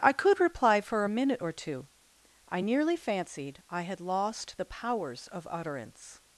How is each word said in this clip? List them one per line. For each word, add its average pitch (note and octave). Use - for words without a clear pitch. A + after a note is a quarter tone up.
I C#4
could G4
reply A#3+
for G#3
a G3+
minute B3
or E3
two. C#3
I F3+
nearly C#4+
fancied E3+
I F3
had F3
lost F#3+
the F#3
powers F#3+
of E3
utterance. C#3+